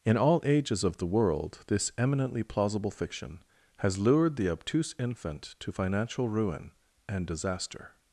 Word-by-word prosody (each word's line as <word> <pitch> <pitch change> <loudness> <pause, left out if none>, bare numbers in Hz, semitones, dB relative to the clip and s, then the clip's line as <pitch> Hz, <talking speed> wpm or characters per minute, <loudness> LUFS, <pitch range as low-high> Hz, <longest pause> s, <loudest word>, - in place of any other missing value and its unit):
In 110 +1 +5
all 160 +5 +6
ages 140 -8 +3
of 95 -4 +1
the 90 - -3
world 110 +6 +1
this 105 -1 +1
eminently 130 -2 +1
plausible 105 -1 -1
fiction - - -8 0.3
has 100 -1 0
lured 150 +9 +5
the 95 -7 +1
obtuse 155 - -2
infant 120 - -6
to - - -7
financial 105 +6 -1
ruin 105 -8 -2 0.4
and 95 -4 -4
disaster. 90 +3 -5
110 Hz, 150 wpm, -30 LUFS, 95-130 Hz, 0.4 s, all